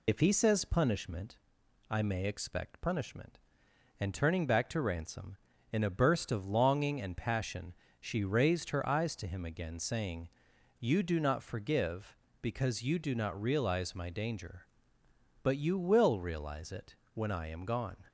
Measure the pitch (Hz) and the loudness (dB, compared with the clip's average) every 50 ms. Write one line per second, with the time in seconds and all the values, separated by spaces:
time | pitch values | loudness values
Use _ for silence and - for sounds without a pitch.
0 | _ - 104 - 151 190 202 - - 220 208 190 - - - 175 156 123 104 - | _ 0 2 4 4 4 4 6 6 6 4 4 2 0 2 2 4 4 2 0
1 | - - 82 87 98 123 - _ _ _ _ _ _ _ _ _ _ _ 113 107 | -2 -6 -6 -6 -6 -8 -12 _ _ _ _ _ _ _ _ _ _ _ 0 0
2 | 107 104 95 90 95 101 104 - - - - 90 - - - _ - 165 185 165 | 2 2 0 0 0 -2 -2 -4 -10 -6 -4 -6 -6 -6 -12 _ -2 -2 0 -2
3 | - - - - - - _ - _ _ _ _ _ _ _ _ _ _ _ _ | -4 -6 -10 -14 -16 -16 _ -20 _ _ _ _ _ _ _ _ _ _ _ _
4 | 101 101 - - 143 151 185 185 165 127 117 110 123 - - 165 139 104 87 82 | -4 -4 0 2 2 4 4 2 2 4 4 4 4 2 -2 -2 0 0 0 -2
5 | 80 - - 90 92 92 98 _ _ _ _ _ _ _ - 110 107 101 92 98 | -4 -6 -10 -10 -10 -12 -14 _ _ _ _ _ _ _ 0 0 0 0 2 4
6 | 123 147 170 165 - - 127 101 95 98 101 113 123 135 143 147 147 143 143 139 | 4 4 4 2 0 -4 -4 -4 -2 0 2 4 4 4 4 2 0 -2 -2 -4
7 | 101 95 87 - - 117 117 110 104 - - 87 85 87 85 - _ _ _ _ | -4 -6 -6 -4 -2 -2 -2 -2 -2 -4 -8 -8 -10 -10 -14 -18 _ _ _ _
8 | - - - 110 101 95 101 117 135 160 175 165 - - - 139 - - 139 156 | -12 -4 -2 0 0 2 4 4 4 4 2 0 -2 -4 -4 -2 0 0 0 0
9 | 170 160 - - 107 87 87 92 85 82 80 92 85 80 82 82 - - 120 113 | 0 -2 -4 -6 -6 -6 -4 -4 -6 -6 -6 -6 -8 -6 -6 -6 -4 -4 -2 -2
10 | 107 92 85 82 82 - _ _ _ _ _ _ _ _ _ _ 113 113 147 196 | -2 -4 -4 -6 -10 -12 _ _ _ _ _ _ _ _ _ _ 0 2 2 2
11 | 196 165 175 165 151 139 131 117 - - - 113 104 127 156 135 98 82 85 92 | 2 2 0 2 2 2 0 0 -4 -6 -8 -6 -2 0 0 2 2 0 -2 -6
12 | 98 - - _ _ _ _ _ - 120 - - 131 127 113 - 117 131 165 185 | -10 -16 -20 _ _ _ _ _ -6 -4 -2 0 0 0 0 -2 -2 -2 -2 0
13 | 156 151 127 117 107 101 80 98 104 120 143 156 127 95 90 92 92 - - 95 | -2 -2 -2 0 -2 -2 -2 -2 0 0 2 2 2 2 0 0 -2 -4 -6 -6
14 | 87 90 85 101 107 117 117 98 90 87 90 90 - _ _ _ _ _ _ _ | -8 -6 -4 -4 -4 -4 -4 -6 -8 -12 -14 -16 -18 _ _ _ _ _ _ _
15 | _ _ _ _ _ _ _ - _ 131 139 147 143 160 190 190 175 180 208 233 | _ _ _ _ _ _ _ 0 _ 0 0 2 0 0 0 0 2 4 6 8
16 | 233 170 117 95 87 87 80 78 73 73 76 76 80 - - - - - - _ | 8 6 4 2 -2 -4 -4 -4 -6 -8 -8 -10 -10 -10 -10 -12 -12 -16 -20 _
17 | _ _ _ 113 110 104 98 85 80 78 80 82 92 95 117 123 117 92 87 - | _ _ _ -4 -2 -2 -2 -2 -4 -6 -8 -8 -4 -4 -4 -4 -4 -6 -10 -14
18 | - - | -18 -20